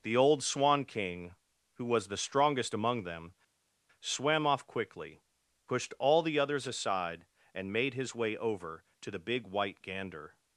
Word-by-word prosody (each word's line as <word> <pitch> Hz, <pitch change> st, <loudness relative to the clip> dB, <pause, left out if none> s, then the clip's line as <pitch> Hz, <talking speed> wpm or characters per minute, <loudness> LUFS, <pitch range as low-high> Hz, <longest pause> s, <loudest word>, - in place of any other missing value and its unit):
The 115 Hz, +3 st, +1 dB
old 135 Hz, +1 st, +6 dB
swan 145 Hz, -1 st, +4 dB
king, 90 Hz, -5 st, -6 dB, 0.4 s
who 125 Hz, -, -8 dB
was 115 Hz, -5 st, +1 dB
the 100 Hz, 0 st, -6 dB
strongest 140 Hz, -1 st, +2 dB
among 115 Hz, 0 st, 0 dB
them, 85 Hz, 0 st, -10 dB, 0.7 s
swam 150 Hz, +3 st, +2 dB
off 140 Hz, -3 st, +2 dB
quickly, -, -, -7 dB, 0.5 s
pushed -, -, -3 dB
all 150 Hz, +5 st, +6 dB
the 155 Hz, -2 st, +1 dB
others 140 Hz, -2 st, +1 dB
aside, 90 Hz, -8 st, -3 dB, 0.3 s
and 95 Hz, +1 st, -7 dB
made 125 Hz, +3 st, +1 dB
his 130 Hz, -3 st, -5 dB
way 110 Hz, -2 st, -1 dB
over 90 Hz, -8 st, -5 dB, 0.2 s
to -, -, -9 dB
the -, -, -7 dB
big 120 Hz, 0 st, -3 dB
white 100 Hz, 0 st, -3 dB
gander. 95 Hz, -1 st, -9 dB
115 Hz, 160 wpm, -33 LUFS, 95-140 Hz, 0.7 s, old